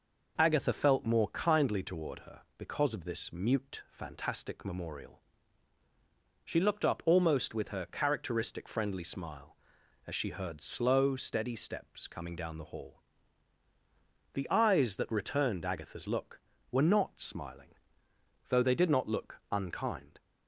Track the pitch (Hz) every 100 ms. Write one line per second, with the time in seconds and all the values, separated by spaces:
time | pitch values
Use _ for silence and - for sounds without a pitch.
0 | _ _ _ - 160 151 - - 143 135
1 | 113 117 107 - 175 156 139 101 90 85
2 | 76 69 - - _ - 101 - 147 101
3 | 85 82 - 85 104 139 _ - - -
4 | 73 76 - 117 - - 98 90 85 71
5 | 65 - _ _ _ _ _ _ _ _
6 | _ _ _ _ - 165 196 202 143 113
7 | - 180 175 139 - 110 104 98 87 -
8 | 143 147 - 113 107 - - - 104 95
9 | 85 - 82 73 73 _ _ _ _ _
10 | - - 104 101 92 78 - - 120 135
11 | 139 131 - 110 113 113 - - - -
12 | - - 85 82 82 78 78 80 69 _
13 | _ _ _ _ _ _ _ _ _ _
14 | _ _ _ - 139 196 226 185 123 -
15 | 120 107 - 143 135 95 90 90 87 -
16 | 101 113 - - _ _ _ 127 156 208
17 | - - - 85 69 67 69 _ _ _
18 | _ _ _ _ _ 127 123 127 165 135
19 | 104 101 - - _ 101 92 - 127 76
20 | 69 - _ _